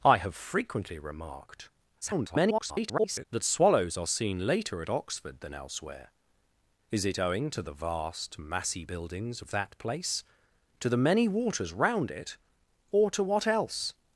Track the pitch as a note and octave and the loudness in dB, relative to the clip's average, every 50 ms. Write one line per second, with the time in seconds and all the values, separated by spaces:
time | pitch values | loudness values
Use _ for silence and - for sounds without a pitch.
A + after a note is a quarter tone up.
0 | - C#3+ B2 G2 F2+ G2 - - - - - G#3 B3+ - - G#2+ - - F2 D2+ | 10 8 8 8 4 -6 -8 -8 -12 -4 -4 -4 -4 -2 -6 -6 -6 -6 -12 -12
1 | D2 D2+ D2+ D#2 E2 D2+ C2+ C#2+ - - - - - - _ _ _ _ _ _ | -10 -10 -10 -10 -12 -12 -12 -14 -16 -18 -20 -20 -20 -20 _ _ _ _ _ _
2 | - - G#3+ D#3 A2 - - D#3 F3 G#3+ G#3+ A3 - - - - A#3 - A2+ - | -6 -2 -2 -2 -2 0 4 4 4 6 4 2 0 -2 -4 -4 -4 0 2 2
3 | G#3+ F#3+ - - E2+ _ - A#2 - - - - E3 G#3 F3 A2+ F2+ E2+ - F2+ | 2 2 0 -6 -6 _ -4 -2 0 0 4 6 8 8 8 6 4 2 -2 -4
4 | E2+ - - - A#2 G#2+ F#2+ F2+ F#2 A2 E3+ A3 G#3+ - - E2+ D#2+ - A2+ D3+ | -2 -2 0 0 0 0 0 0 0 0 0 0 -2 -4 -6 -6 -4 -2 -2 -2
5 | - - - - _ D2 C2+ C2 - D2 D2 C#2+ C#2 C2+ - - D#2 D2+ C#2 C2 | -2 -6 -10 -10 _ -14 -14 -12 -12 -10 -10 -10 -10 -10 -10 -10 -10 -10 -12 -14
6 | C2 - _ _ _ _ _ _ _ _ _ _ _ _ _ _ _ _ - G#2+ | -16 -20 _ _ _ _ _ _ _ _ _ _ _ _ _ _ _ _ -4 0
7 | F#2 G2 F#2 - F#2 F2 F2+ G#2 C#3+ D3+ - A#2+ - E2 C#2+ C#2+ E2+ E2 E2+ E2 | 0 0 0 0 0 0 0 0 -2 -4 -4 -6 -6 -8 -8 -6 -4 -2 -2 -2
8 | D#2 E2 - - - - - - D#2 D2+ E2+ F2+ F2 - - F2+ D#2+ D2+ F2+ E2+ | -4 -6 -6 -10 -12 -12 -12 -14 -8 -4 -4 -4 -4 -4 -6 -6 -8 -8 -8 -8
9 | E2+ D#2+ F2 F#2 A2 A#2+ A#2+ - G#2 - - G2+ G2 - - _ - A2+ B2+ E3 | -6 -6 -6 -6 -6 -6 -8 -10 -10 -4 -4 -4 -4 -4 -10 _ -6 -6 -6 -4
10 | F3+ - - - - _ _ _ _ _ _ _ _ _ _ _ - B2 A#2+ B2 | -4 -4 -6 -6 -8 _ _ _ _ _ _ _ _ _ _ _ 0 0 2 4
11 | B2+ D3+ F#3+ A3+ A#3+ G#3+ F#3 A3 B3 A3 - - F#2+ E2 E2 G2 D3 G#3+ A#3+ - | 4 4 6 6 4 4 2 0 -2 -2 -2 -2 -6 -6 0 0 0 2 2 0
12 | - - - - - - - _ _ _ _ _ _ _ _ _ _ _ - G3+ | -2 -2 -4 -10 -12 -12 -14 _ _ _ _ _ _ _ _ _ _ _ 4 4
13 | G#3+ G3+ - - G3 F#3 G3+ G#3 - A3 G#3 - D#3+ - - - - - - _ | 4 4 4 0 2 2 2 2 4 4 2 2 0 -2 -4 -6 -6 -6 -8 _
14 | _ _ _ | _ _ _